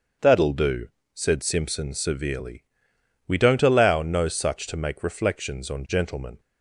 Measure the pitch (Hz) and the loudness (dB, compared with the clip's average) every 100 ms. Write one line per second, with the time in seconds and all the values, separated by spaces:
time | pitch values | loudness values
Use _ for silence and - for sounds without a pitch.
0 | _ _ 143 117 78 71 73 62 58 _ | _ _ 6 6 4 2 0 -2 -10 _
1 | _ - - 78 - 85 78 - 73 67 | _ -6 0 0 0 -2 -2 -6 -8 -6
2 | - 69 73 65 62 60 _ _ _ _ | -6 -4 -4 -6 -8 -14 _ _ _ _
3 | _ _ - 90 117 127 139 123 110 80 | _ _ -4 2 4 4 4 6 4 4
4 | 80 87 82 - - 69 - 82 76 71 | 0 0 -2 -2 -4 -4 -8 -6 -6 -4
5 | 85 - 107 - - 67 65 69 67 90 | -8 -2 -2 -2 -10 -10 -8 -10 -2 -2
6 | 85 71 64 58 _ _ | -2 -6 -10 -14 _ _